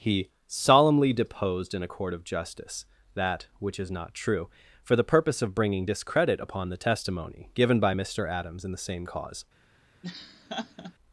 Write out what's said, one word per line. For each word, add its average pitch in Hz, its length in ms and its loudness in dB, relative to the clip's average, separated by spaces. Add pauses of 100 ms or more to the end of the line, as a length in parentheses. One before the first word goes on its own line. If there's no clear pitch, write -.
He 98 300 0 (160)
"solemnly 143 640 6
deposed 98 640 -2
in 92 80 -4
a 87 40 -8
court 90 280 -6
of 85 100 -10
justice - 640 -8 (300)
that 92 320 -2 (120)
which 101 220 -6
is 90 100 -6
not 87 240 -8
true," 90 340 -2 (320)
for - 140 2
the 117 80 4
purpose 160 380 4
of 104 120 -2
bringing 98 340 0
discredit 107 540 0
upon 92 300 -8
the 90 80 -8
testimony - 800 -4
given 120 260 4
by 98 140 4
Mister 95 340 -2
Adams 87 380 -6
in 95 80 -6
the 90 120 -10
same 87 220 -6
cause. - 380 -10 (1700)